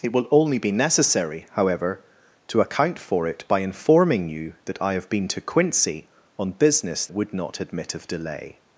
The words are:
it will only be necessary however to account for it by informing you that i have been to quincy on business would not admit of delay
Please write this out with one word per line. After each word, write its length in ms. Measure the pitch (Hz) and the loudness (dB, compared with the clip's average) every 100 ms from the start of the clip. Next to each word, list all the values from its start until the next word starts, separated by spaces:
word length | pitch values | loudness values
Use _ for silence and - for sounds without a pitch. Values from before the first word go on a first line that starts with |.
it 100 | 123 | 2
will 140 | 123 120 | 0 6
only 260 | 151 156 127 | 4 6 0
be 140 | 104 | 0
necessary 720 | 101 151 160 151 104 82 80 - | 0 2 2 2 0 -2 -6 -6
however 520 | - 95 85 85 95 _ _ _ _ - | 0 0 2 -4 -6 _ _ _ _ -2
to 140 | 113 | 0
account 380 | 98 - 160 175 | 0 0 0 -2
for 280 | - 92 82 | -4 -2 -2
it 180 | - - | -6 -2
by 120 | 98 | -2
informing 720 | 95 92 - 160 180 113 82 | -2 -2 4 6 6 2 -2
you 260 | 78 80 87 | -6 -10 -10
that 160 | - - | -12 -4
i 120 | 98 | -2
have 160 | 95 - | -2 -2
been 180 | 107 95 | -4 -2
to 120 | - | -6
quincy 680 | - 160 180 147 - 78 - _ _ - | 0 0 2 0 -2 -4 -14 _ _ -6
on 120 | 95 | -6
business 540 | 180 151 147 92 78 - | 2 2 2 -2 -6 -6
would 220 | 92 104 | -4 -4
not 260 | 95 82 - | -4 -6 -8
admit 360 | 90 85 80 | -8 -8 -8
of 120 | 82 - | -10 -8
delay 540 | 85 80 76 - - _ | -8 -6 -8 -12 -18 _